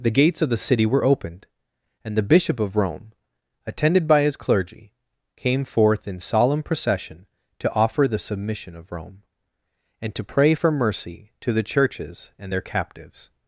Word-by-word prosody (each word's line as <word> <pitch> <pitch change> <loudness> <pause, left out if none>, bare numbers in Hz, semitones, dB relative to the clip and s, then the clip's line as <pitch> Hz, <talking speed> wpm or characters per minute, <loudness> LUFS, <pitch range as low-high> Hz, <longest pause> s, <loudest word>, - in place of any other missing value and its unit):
The 115 -1 -1
gates 155 +6 +4
of 160 - +2
the 115 -2 0
city 115 -4 +3
were 135 +5 +1
opened, 125 -10 0 0.6
and 110 0 -7
the 105 -1 0
bishop 170 -7 +4
of 105 -2 -3
Rome, 105 +2 -2 0.5
attended 160 +2 +1
by 150 -2 +6
his 145 -1 +1
clergy, 100 +3 -3 0.4
came 130 +2 0
forth 110 -5 +2
in 95 -2 -8
solemn 120 - +1
procession 95 - -4 0.3
to - - -3
offer 110 +6 +3
the 110 -4 -4
submission 105 -4 -7
of 85 +1 -17
Rome, 85 +4 -12 0.8
and 110 -2 -7
to 110 - -4
pray 145 +9 +3
for 160 +1 +2
mercy 110 - -4
to - - -3
the 110 -1 0
churches 135 +5 -2
and 95 -2 -8
their 95 - -2
captives. - - -8
110 Hz, 170 wpm, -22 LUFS, 100-140 Hz, 0.8 s, by